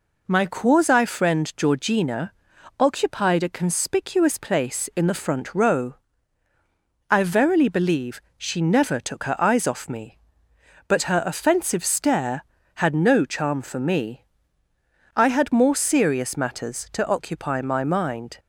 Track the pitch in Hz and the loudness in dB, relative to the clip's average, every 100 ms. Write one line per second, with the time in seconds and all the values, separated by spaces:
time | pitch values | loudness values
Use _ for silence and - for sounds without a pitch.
0 | _ _ - 185 190 - 226 311 311 247 | _ _ -2 0 0 0 4 4 6 4
1 | 233 - 175 160 151 - 151 143 - 226 | 2 0 2 2 -2 0 0 0 0 0
2 | 147 117 175 _ _ _ - - 277 - | 0 -2 -6 _ _ _ -20 0 0 2
3 | - - 196 175 175 - 180 - - 392 | -4 0 2 2 0 -2 -2 -2 -2 -2
4 | - 370 320 - - 170 123 - - - | 0 2 2 0 -2 -2 -2 -6 -6 -2
5 | 170 156 - 135 - 175 226 147 123 - | 0 -2 -4 -4 -4 0 2 2 -4 -10
6 | _ _ _ _ _ _ _ _ _ _ | _ _ _ _ _ _ _ _ _ _
7 | _ 202 185 202 294 370 254 180 180 156 | _ 2 2 2 4 4 2 2 0 0
8 | 123 - _ _ - 175 165 240 285 127 | -2 -12 _ _ -8 -2 2 2 2 -2
9 | - - 135 - 180 233 - 120 - 117 | -6 -8 -6 0 2 2 0 -4 -8 -12
10 | 113 _ _ _ _ _ _ - _ 190 | -12 _ _ _ _ _ _ -20 _ -2
11 | - 180 180 - 294 359 - 185 - - | 0 -2 -2 -2 0 0 0 -4 -2 0
12 | 294 220 123 127 _ _ _ - 170 151 | 0 0 -2 -6 _ _ _ -2 0 2
13 | 196 262 139 - 147 143 123 131 139 180 | 4 4 2 -2 -2 -4 -6 -4 -2 -2
14 | 110 123 _ _ _ _ _ _ _ _ | -4 -10 _ _ _ _ _ _ _ _
15 | _ - 247 254 294 240 262 285 - 294 | _ 2 2 2 2 4 4 2 0 2
16 | 185 131 127 - 123 - 117 123 - - | 2 0 -4 -4 -4 -4 -10 -10 -10 -6
17 | - 190 - 165 - 135 131 131 135 185 | -2 -2 -4 -8 -4 -4 -2 -2 0 -2
18 | 165 117 120 - | -2 -6 -12 -18